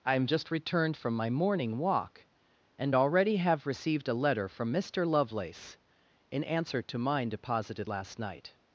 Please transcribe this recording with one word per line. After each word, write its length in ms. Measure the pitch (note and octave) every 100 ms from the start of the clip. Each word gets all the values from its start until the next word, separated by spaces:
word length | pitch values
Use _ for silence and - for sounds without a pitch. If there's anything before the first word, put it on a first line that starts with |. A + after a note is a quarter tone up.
I 120 | C3
am 100 | C3
just 260 | B2+ D#3 -
returned 460 | D#3+ - F3 D#3+ D3+
from 180 | A#2+
my 160 | A2+ A2+
morning 480 | C3 F#3+ F#3+ A#2 A2+
walk, 480 | F3+ C#3+ F#2 - - _ _ _ _ -
and 180 | C#3
already 440 | C3 C#3 F3+ G3 G#3
have 280 | F3 D#3+ C#3+
received 420 | B2+ D#3+ D3+ C3
a 60 |
letter 340 | A#2+ C#3+ A2+ F#2+
from 240 | - A#2
Mister 360 | D#3 - - E3+
Lovelace 720 | D3+ B2 A2 E2+ E2+ - - _ _ _ _ _
in 140 | C#3
answer 400 | - E3 E3 B2+
to 160 | - A#2+
mine 300 | B2+ C#3+ A#2+
deposited 600 | G#2+ - A#2 G#2 A2 G#2+
last 320 | G2+ F#2+ -
night. 360 | G#2+ D2 - _ _